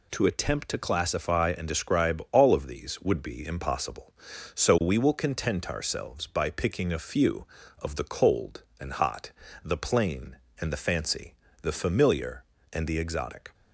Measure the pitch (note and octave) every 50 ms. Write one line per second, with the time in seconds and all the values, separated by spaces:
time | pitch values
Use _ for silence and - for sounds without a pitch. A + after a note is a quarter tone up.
0 | _ _ - - G2 F#2+ - - - - D3 D3 - - - B2 - - G#2 E2+
1 | F2 - - E2+ - - E2+ E2+ E2+ E2+ F2+ - E2 D#2+ D#2 - - - F#2 E2+
2 | E2+ E2 E2 D#2 - _ - B2+ C#3 B2+ F#2+ C#2+ C#2 C2 B1 A#1 - - - -
3 | - F#2 G2 D2+ C2+ - A#1+ B1+ D2 D#2 E2+ F2 - - B1+ B1+ - - A#1 -
4 | - - _ _ - - - - - - - - - - F2+ E2+ E2+ F2 G2 A2+
5 | B2+ D3 D3 - - C#3+ C3 - - B2 G2+ F2 - - B1 - - - - -
6 | - - B1 - - - _ D#2+ D2+ D2+ - - - A2 - - F#2 F2 E2+ D#2
7 | - - - C#3+ C#3 - G1+ - - _ - - - - - - - D2 D2 -
8 | - - - - C3 G#2 C2 A#1 A1 G#1 G#1+ - _ _ _ _ C#2 C2+ - -
9 | D#2 C2+ G#1+ - - - _ _ - - - - - D#2 E2+ - - - B2 A#2+
10 | A2 F2+ C#2+ B1+ B1+ B1+ C2 - _ _ _ - E2+ D#2+ D2 - - - F2 E2
11 | D#2 - - - - - _ _ _ _ _ _ - D#2+ D2+ - - F2+ F2 A#2
12 | D3 C3 E2+ C2+ B1 B1+ B1+ - _ _ _ _ _ _ - D#2+ D#2+ D#2 D#2+ D#2+
13 | E2 E2 E2+ D#2 B1 A#1 - - _ - _ _ _ _